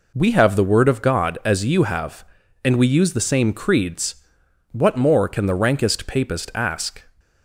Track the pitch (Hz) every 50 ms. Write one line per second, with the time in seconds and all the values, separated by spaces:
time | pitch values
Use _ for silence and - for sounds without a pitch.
0 | _ _ _ 123 156 226 233 180 113 101 101 104 98 95 104 113 127 139 127 113
1 | - 131 131 110 85 85 85 - - 110 104 95 98 120 170 190 147 101 92 82
2 | 80 78 - - - - - _ _ _ _ _ - 131 123 120 127 127 135 160
3 | 190 175 - 120 - - 143 131 123 110 101 - - - 196 127 92 87 82 -
4 | - - - - _ _ _ _ _ _ _ _ _ _ - 113 143 202 - 123
5 | 127 151 160 117 95 87 - - 101 95 92 92 110 120 143 139 120 104 - -
6 | - - - 135 131 - 87 82 - - - 113 117 101 80 - - - - -
7 | - _ _ _ _ _ _ _